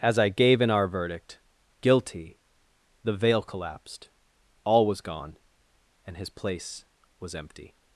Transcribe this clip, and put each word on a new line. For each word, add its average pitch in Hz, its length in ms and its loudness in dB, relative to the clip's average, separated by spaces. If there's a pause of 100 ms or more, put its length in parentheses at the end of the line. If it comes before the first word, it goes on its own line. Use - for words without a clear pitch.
As 117 140 2
I 104 120 4
gave 123 320 4
in 120 100 2
our 101 160 2
verdict,' 85 500 -8 (440)
Guilty,' 110 580 0 (640)
the 113 100 -2
veil 110 300 2
collapsed, - 640 -14 (540)
all 110 240 6
was 101 120 -2
gone, 78 380 -10 (680)
and 87 120 -14
his 95 140 -10
place - 540 -8 (340)
was 87 160 -12
empty. - 400 -14 (200)